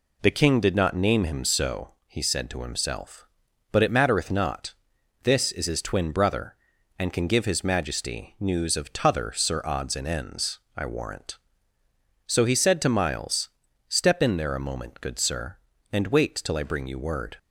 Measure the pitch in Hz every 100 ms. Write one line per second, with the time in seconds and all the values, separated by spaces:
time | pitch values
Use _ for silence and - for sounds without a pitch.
0 | _ _ 104 - 147 127 98 90 95 90
1 | 98 113 82 71 62 - 67 52 - _
2 | _ - - 69 62 - 60 - - 55
3 | 50 - _ _ _ _ _ 107 107 120
4 | 135 98 - 98 85 - - _ _ _
5 | _ _ - 131 - - 85 80 - 101
6 | 82 85 101 62 - _ _ _ _ -
7 | 92 90 87 117 104 85 95 92 73 -
8 | 67 57 - _ 98 87 82 80 73 -
9 | - - 55 - - 80 - 69 67 71
10 | 69 82 52 - - - _ - 64 58
11 | 55 50 - - _ _ _ _ _ _
12 | _ _ - - 117 127 190 175 139 110
13 | 82 60 - - - _ _ _ _ -
14 | 180 175 131 87 73 67 69 65 60 -
15 | 65 60 - 65 62 - _ _ _ 104
16 | 95 139 147 - - 78 71 73 65 65
17 | 76 76 55 - _